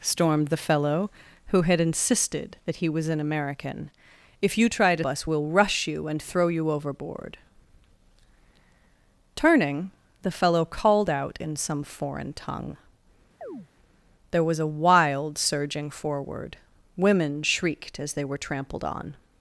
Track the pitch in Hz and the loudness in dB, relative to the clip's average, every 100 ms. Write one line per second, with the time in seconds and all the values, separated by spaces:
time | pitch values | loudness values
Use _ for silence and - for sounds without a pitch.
0 | - - 165 151 147 160 - 151 147 156 | -4 0 2 2 2 -2 2 2 2 0
1 | 208 - - - - 190 170 170 165 160 | -2 -8 -20 -20 0 2 4 4 2 0
2 | - - - 151 - - - 160 165 156 | 2 2 0 -4 -8 -10 -8 -4 -2 -2
3 | 156 156 151 151 143 143 135 - - _ | -2 -2 -2 -2 -4 -8 -10 -10 -14 _
4 | - - _ _ 196 - 233 - 190 165 | -20 -20 _ _ 0 2 2 4 2 4
5 | 139 147 - 156 151 175 202 - - 151 | -2 -4 -2 -2 2 2 2 0 -4 -6
6 | 151 156 - 180 175 165 156 151 147 139 | -6 -6 -4 0 0 0 -2 -2 -4 -8
7 | 143 - - - _ _ _ _ _ _ | -10 -10 -14 -18 _ _ _ _ _ _
8 | _ _ _ _ _ _ _ _ _ _ | _ _ _ _ _ _ _ _ _ _
9 | _ _ _ - 311 311 143 143 185 _ | _ _ _ 2 6 6 4 0 -6 _
10 | _ _ 190 - 180 170 165 - 214 208 | _ _ -6 2 4 4 0 2 4 6
11 | 196 143 139 - 160 151 - 147 147 - | 4 0 -4 -6 -8 -6 -4 -4 -6 -8
12 | 143 147 139 - - - 135 143 _ _ | -6 -6 -10 -10 -8 -8 -8 -12 _ _
13 | _ _ _ _ 554 285 165 _ _ _ | _ _ _ _ -14 -14 -16 _ _ _
14 | _ _ _ 170 165 160 156 151 170 180 | _ _ _ 0 2 0 -2 2 6 8
15 | 156 139 151 147 - 147 147 151 147 - | 6 0 -4 -4 -2 -2 -2 -4 -8 -6
16 | 156 143 139 - - - _ _ _ - | -4 -4 -6 -10 -10 -16 _ _ _ 2
17 | 196 196 151 147 151 - 170 - - - | 4 6 2 -2 -2 0 -2 -4 -12 -10
18 | 147 - 139 143 - 139 139 - - - | -8 -6 -6 -8 -6 -8 -8 -8 -6 -8
19 | - 139 _ _ | -10 -16 _ _